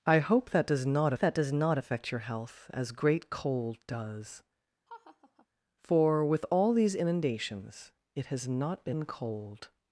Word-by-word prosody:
I 160 Hz, 0 st, +8 dB
hope 225 Hz, -, +3 dB
that -, -, +3 dB
does 145 Hz, -4 st, +1 dB
not 145 Hz, +2 st, +2 dB
that -, -, +3 dB
does 155 Hz, -3 st, 0 dB
not 155 Hz, +1 st, +2 dB
affect 120 Hz, -3 st, -4 dB
your 125 Hz, -2 st, -4 dB
health, 115 Hz, +1 st, -9 dB
as 125 Hz, -2 st, -4 dB
great 150 Hz, +6 st, +1 dB
cold 120 Hz, -5 st, -3 dB
does; 110 Hz, -2 st, -9 dB, 1.4 s
for, 155 Hz, -2 st, +4 dB
with 155 Hz, +1 st, +1 dB
all 195 Hz, +7 st, +4 dB
these 215 Hz, -4 st, +4 dB
inundations, 145 Hz, -, -3 dB, 0.2 s
it 140 Hz, -3 st, -6 dB
has 130 Hz, -2 st, -5 dB
not 140 Hz, +8 st, -3 dB
been 155 Hz, -1 st, -4 dB
cold. 105 Hz, -6 st, -9 dB
140 Hz, 150 wpm, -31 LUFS, 120-160 Hz, 1.4 s, I